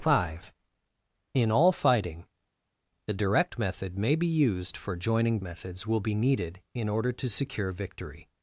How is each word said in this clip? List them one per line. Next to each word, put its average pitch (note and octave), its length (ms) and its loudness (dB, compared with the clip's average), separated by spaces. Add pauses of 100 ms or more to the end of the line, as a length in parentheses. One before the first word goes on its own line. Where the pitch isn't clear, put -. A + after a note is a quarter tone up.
Five, F2 500 0 (840)
In A#2 160 4
all D3 200 6
fighting, F#2+ 540 0 (800)
the G#2 60 -2
direct G2+ 440 2
method F#2+ 400 -2
may A#2 200 2
be E3+ 100 0
used B2+ 480 0
for F2+ 220 -6
joining A2+ 440 2
methods F2+ 440 -8
will A2 140 2
be G#2 160 0
needed G#2+ 460 0 (120)
in A2+ 140 -2
order A2+ 240 0
to B2 160 -4
secure - 460 -2
victory. E2+ 560 -8 (120)